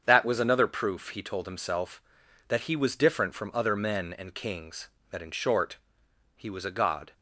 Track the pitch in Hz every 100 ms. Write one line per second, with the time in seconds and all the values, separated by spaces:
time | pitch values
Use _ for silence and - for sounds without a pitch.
0 | - 120 117 120 120 127 113 - 107 90
1 | - 101 92 98 90 92 - 87 90 -
2 | _ _ _ - _ 117 - 156 131 -
3 | 156 - 92 - 101 120 110 101 107 101
4 | 87 87 95 - 113 90 80 - - _
5 | _ 92 82 - 131 110 87 - _ _
6 | _ _ _ _ 113 92 92 98 101 76
7 | - _